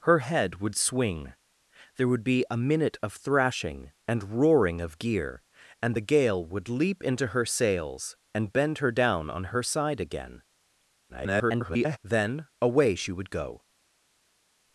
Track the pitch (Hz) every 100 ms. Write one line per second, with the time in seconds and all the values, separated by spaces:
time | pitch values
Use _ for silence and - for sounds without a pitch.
0 | - 165 123 160 95 87 104 101 - 127
1 | 117 82 69 - _ _ _ - - -
2 | 127 123 110 127 123 117 127 156 135 -
3 | 107 - - 139 127 - 85 69 65 _
4 | - 117 98 113 151 151 92 85 85 -
5 | 117 104 69 62 _ _ - - 120 117
6 | 104 147 123 92 82 98 95 123 180 196
7 | 135 127 131 123 113 - 113 92 73 65
8 | - - _ 104 104 - 147 151 135 117
9 | 123 90 76 82 90 123 120 156 147 127
10 | 82 76 64 60 _ _ _ _ _ _
11 | _ - 95 98 117 117 117 117 147 143
12 | 98 113 104 143 156 _ 123 127 131 87
13 | - 90 95 85 67 60 _ _ _ _
14 | _ _ _ _ _ _ _